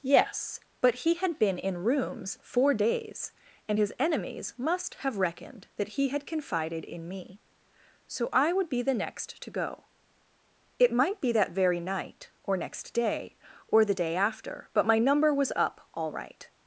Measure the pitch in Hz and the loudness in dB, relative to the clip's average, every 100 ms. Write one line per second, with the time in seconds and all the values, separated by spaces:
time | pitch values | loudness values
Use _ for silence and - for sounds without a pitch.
0 | 269 269 - - - - _ _ 247 233 | 6 4 4 -6 -12 -14 _ _ 2 2
1 | 330 339 370 - 202 180 190 175 190 285 | 0 0 -2 0 0 0 -4 -2 0 0
2 | 185 - 190 - - - 277 220 214 180 | -2 -6 -10 -12 -4 2 2 2 0 0
3 | - - - _ - _ - 214 208 - | -6 -12 -14 _ -20 _ -2 0 0 0
4 | 320 269 175 - - - 277 359 - - | 0 0 -4 -8 -10 -6 -2 -2 -4 -6
5 | 269 214 180 - - - - - 208 - | -4 0 -2 -2 -14 -16 -14 -6 -4 0
6 | 277 277 285 311 - 170 160 165 - 170 | 0 -2 -4 -6 -2 -4 -2 -6 -6 -10
7 | 165 190 - 190 _ _ _ _ _ _ | -8 -10 -10 -18 _ _ _ _ _ _
8 | _ - 240 254 302 359 349 247 247 247 | _ -6 0 2 2 2 0 0 0 0
9 | 160 - - - - 180 160 - _ _ | -2 -6 -14 -14 -8 -4 -4 -6 _ _
10 | _ _ _ _ _ _ _ _ 247 240 | _ _ _ _ _ _ _ _ 4 4
11 | 311 440 254 226 190 175 185 175 175 190 | 0 0 0 2 2 2 2 2 -2 -6
12 | 127 - - _ - 190 139 - - - | -6 -14 -20 _ -4 -2 -4 -8 -4 -2
13 | 233 160 92 _ - - - 220 208 196 | 0 -2 -6 _ -20 -20 2 4 4 2
14 | 165 170 208 - - - - 220 214 220 | 0 2 0 -2 -10 -12 0 2 4 4
15 | 240 294 302 285 269 - 170 - - - | 4 4 4 4 0 2 0 -2 -12 -4
16 | 160 - - - - _ | -4 -4 -10 -16 -20 _